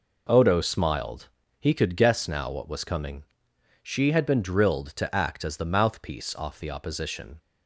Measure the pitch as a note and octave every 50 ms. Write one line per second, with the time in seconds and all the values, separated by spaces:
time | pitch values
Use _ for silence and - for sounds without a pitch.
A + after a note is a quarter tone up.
0 | _ _ _ _ _ - A#2 B2+ B2 G#2 F2+ E2+ - - - G2 F2 D#2+ D2+ C2+
1 | G#1+ A#1 A#1 - - _ _ _ _ _ _ _ - C#3+ D3+ - B2 F2+ F2+ -
2 | A#2 A#2+ A2+ - - - D2+ C#2+ C#2 B1+ C2+ C#2 - D#2 D2+ - - - F2+ D#2
3 | D2 C#2 C#2 C#2 C#2+ _ _ _ _ _ _ _ _ _ _ _ _ - - C3
4 | C#3 C#3+ D#3 E3 C#3+ C#3+ C#3 B2 F#2+ F#2 F2+ G2 G#2+ F#2+ D#2 C#2+ C#2+ C#2 - -
5 | - - - G2 E2+ D2 - - - D#2+ D#2 - E2 E2 F2+ G2+ A2 A2 - -
6 | - - - - - - - - D#2 D#2 - - D#2+ D2+ C#2+ C#2 - - D#2 -
7 | D#2+ D2+ - - - G#1+ D2 D#2+ _ _ _ _ _